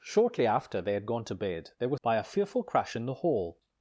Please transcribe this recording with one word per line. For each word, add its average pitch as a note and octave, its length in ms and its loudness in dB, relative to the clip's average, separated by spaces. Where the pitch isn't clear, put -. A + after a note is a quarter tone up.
Shortly A3 440 4
after G#2+ 340 0
they G2+ 120 0
had G2+ 120 -2
gone A#2 200 -2
to - 100 -4
bed F2+ 420 -4
they A#2+ 80 -2
were C3 140 -2
by A2+ 160 2
a G#2+ 80 0
fearful G3+ 380 -2
crash - 340 -2
in A#2 80 -4
the B2+ 160 -6
hall. G2+ 400 0